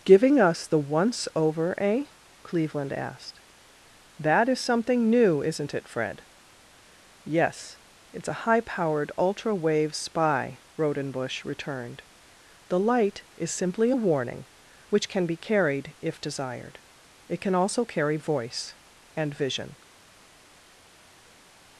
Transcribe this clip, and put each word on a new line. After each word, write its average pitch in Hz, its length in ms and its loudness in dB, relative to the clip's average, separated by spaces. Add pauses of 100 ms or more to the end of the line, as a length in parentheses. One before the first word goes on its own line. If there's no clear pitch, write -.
"Giving 254 360 8
us 175 260 4
the 160 140 2
once 156 560 0
over, 160 420 0
eh?" 214 280 0 (360)
Cleveland 147 500 -4
asked. 131 480 -10 (760)
"That 165 320 2
is 254 100 0
something 233 520 2
new, 208 320 4
isn't 151 320 -4
it, - 120 -6
Fred?" 107 360 -6 (1000)
"Yes, - 540 -2 (340)
it's - 160 -10
a 160 220 -4
high 226 120 4
powered 156 540 -2
ultra 208 400 0
wave 156 380 0
spy," 131 680 -2 (160)
Rodenbush 139 680 -4
returned. 135 560 -10 (680)
"The 180 100 2
light 214 460 0 (120)
is 165 140 -6
simply 208 400 0
a 262 60 2
warning, 143 500 -2 (420)
which 208 220 0
can 185 160 0
be 165 100 -4
carried 156 680 -2
if 165 200 -6
desired. 131 580 -10 (480)
It 175 140 -6
can 190 120 -2
also 190 300 2
carry 151 320 -2
voice - 640 -4 (400)
and 151 180 -4
vision..." 135 400 -6 (2000)